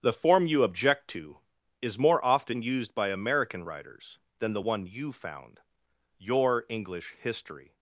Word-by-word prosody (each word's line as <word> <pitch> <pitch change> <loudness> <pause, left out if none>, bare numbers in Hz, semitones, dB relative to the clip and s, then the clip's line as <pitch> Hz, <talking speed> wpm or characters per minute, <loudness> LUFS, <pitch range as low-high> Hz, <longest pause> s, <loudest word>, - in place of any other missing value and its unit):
The - - +3
form 175 +1 +5
you 155 -3 +4
object 140 +9 +2
to 75 -3 -11 0.4
is 120 -2 -6
more 150 +1 +5
often 125 -2 +2
used 120 -2 -3
by 100 - 0
American 95 -2 -1
writers 85 - -14 0.2
than 110 -1 -3
the 100 - -3
one 100 -2 -2
you 135 +10 -8
found 65 - -13 0.6
your 125 +3 +1
English 95 -7 -8
history. - - -8
115 Hz, 155 wpm, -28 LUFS, 95-135 Hz, 0.6 s, form